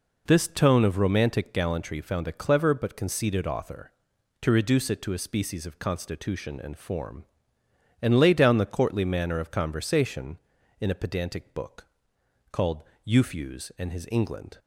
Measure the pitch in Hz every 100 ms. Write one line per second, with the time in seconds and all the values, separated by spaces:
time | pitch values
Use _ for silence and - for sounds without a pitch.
0 | _ _ - 165 - - 147 123 107 92
1 | 98 104 117 - - - 85 85 - 78
2 | - 90 82 - - 147 160 135 104 -
3 | 98 - 110 95 80 62 - - - _
4 | _ _ _ _ - 113 107 131 - 104
5 | - 90 - 107 95 87 82 - 104 87
6 | - 80 - 95 - 71 73 73 - 87
7 | 57 64 - _ _ _ _ _ _ _
8 | 117 120 165 160 131 117 101 - 131 101
9 | 92 90 85 82 80 - 80 78 - 160
10 | 127 - 65 80 _ _ _ _ 101 90
11 | 87 90 87 87 - 80 60 - _ _
12 | _ _ _ _ _ - 90 78 - _
13 | - 120 123 82 67 64 - - 90 85
14 | 85 117 92 58 - -